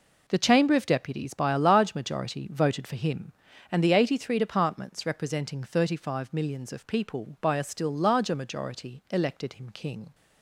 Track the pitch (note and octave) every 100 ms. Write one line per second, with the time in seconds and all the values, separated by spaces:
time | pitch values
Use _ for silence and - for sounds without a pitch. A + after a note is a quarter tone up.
0 | _ _ _ F#3 - B3 C#4+ C#4+ - C#3
1 | - C3+ C#3 - C#3+ C#3 D#3+ G3+ G#3+ D3
2 | - C#3+ C3 C#3+ C3+ C#3+ D3 C3+ B2 B2+
3 | D3+ A#2+ - _ _ - - F3 E3+ F3+
4 | A#3 C4 - A#3 G#3+ G3 E3 - C3+ -
5 | E3 - D3 D3+ C#3+ C#3 B2+ E3+ E3 E3
6 | - C3 C3 D#3 D3+ C3+ B2 - - A3+
7 | G#3 C3+ A2+ D3 D#3 C#3+ C#3 - D#3 C#3+
8 | F#3+ B3 G3+ D3+ C3 D3 C3+ B2 B2+ B2+
9 | _ F#3 D3+ - C3+ - B2+ - D3+ A2+
10 | G#2+ _ _ _